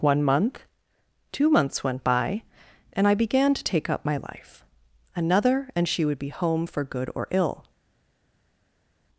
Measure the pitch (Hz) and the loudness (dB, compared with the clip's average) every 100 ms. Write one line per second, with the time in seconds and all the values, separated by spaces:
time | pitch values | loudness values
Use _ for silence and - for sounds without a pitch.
0 | 147 147 143 139 226 - - _ _ _ | 2 2 2 2 0 -4 -20 _ _ _
1 | _ _ _ - 302 269 139 - 139 127 | _ _ _ 0 4 4 2 -2 -4 -2
2 | - 123 123 220 _ _ - _ _ - | 0 0 0 -4 _ _ -20 _ _ 0
3 | 202 208 226 262 277 277 - 160 - 156 | 2 2 2 2 2 0 -2 -2 -2 -4
4 | 151 143 - - - - _ _ _ _ | -2 -4 -6 -16 -20 -20 _ _ _ _
5 | _ - 165 185 247 269 262 - 175 - | _ -4 0 2 2 0 -2 -2 -2 0
6 | 151 143 139 - 165 165 170 - 135 127 | -2 -2 -6 -4 -2 -2 -2 -6 -6 -6
7 | 127 - 110 190 165 - - _ _ _ | -6 -6 -2 0 0 -4 -16 _ _ _
8 | _ _ _ _ _ _ _ _ _ _ | _ _ _ _ _ _ _ _ _ _
9 | _ | _